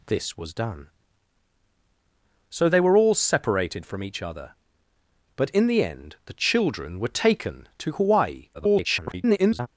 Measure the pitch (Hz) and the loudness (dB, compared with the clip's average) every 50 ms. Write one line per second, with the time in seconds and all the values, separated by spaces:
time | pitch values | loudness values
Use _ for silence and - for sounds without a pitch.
0 | _ - 110 90 - - - - 85 80 - - 113 117 92 73 69 _ _ _ | _ -4 -4 -4 -4 -8 -10 -10 -12 -10 -6 -6 -6 -6 -8 -12 -16 _ _ _
1 | _ _ _ _ _ _ _ _ _ _ _ _ _ _ _ _ _ _ _ _ | _ _ _ _ _ _ _ _ _ _ _ _ _ _ _ _ _ _ _ _
2 | _ _ _ _ _ _ _ _ _ _ - - 170 165 170 180 180 180 185 208 | _ _ _ _ _ _ _ _ _ _ -2 2 2 4 6 6 6 6 6 6
3 | 220 220 208 - - - - 143 - 120 101 95 92 85 - 98 - - - 98 | 6 6 4 2 2 0 0 0 0 0 0 0 0 -2 -4 -10 -10 -8 -10 -8
4 | 98 98 95 - 95 85 80 - 67 - - _ _ _ _ _ _ _ _ _ | -8 -8 -8 -8 -8 -8 -10 -10 -14 -16 -20 _ _ _ _ _ _ _ _ _
5 | _ _ _ _ _ _ _ - 135 135 - 196 226 240 240 226 127 85 71 65 | _ _ _ _ _ _ _ -2 -2 0 2 2 2 4 2 2 0 0 -4 -12
6 | 69 76 - _ _ - - _ - - - 240 220 160 107 - 69 76 87 92 | -16 -18 -20 _ _ -20 -8 _ -2 0 2 2 2 0 -2 -4 -10 -10 -6 -6
7 | 110 - _ - - 226 220 - - 98 69 65 65 - _ - - - - - | -6 -4 _ 2 2 2 2 2 -4 -10 -10 -10 -20 -20 _ -8 -8 -8 -2 -2
8 | 98 95 107 202 135 82 69 65 67 _ _ 85 78 104 208 135 87 - - - | 2 2 4 2 2 0 -4 -12 -16 _ _ -2 0 2 2 2 2 0 -4 -4
9 | 82 - - 92 - 240 208 - 95 107 226 - 123 - _ | -4 -6 -8 -2 0 0 2 4 2 2 2 0 -4 -8 _